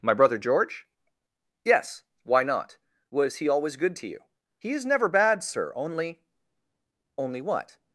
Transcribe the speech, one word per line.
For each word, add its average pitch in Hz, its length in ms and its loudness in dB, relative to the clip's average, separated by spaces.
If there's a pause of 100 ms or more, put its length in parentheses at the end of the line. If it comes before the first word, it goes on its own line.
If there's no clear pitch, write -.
"My 113 120 2
brother 120 240 4
George?" 135 500 -2 (760)
"Yes; - 400 0 (200)
why 127 200 2
not? 131 340 -4 (340)
Was 139 260 0
he 151 120 -2
always 143 280 0
good 170 200 -2
to 113 100 -12
you?" 80 120 -10 (400)
"He 226 140 -8
is 277 140 -6
never 254 220 2
bad, 196 360 4
sir; 82 320 -4
only" 165 460 -6 (960)
"Only 127 240 -6
what?" 156 360 -4 (160)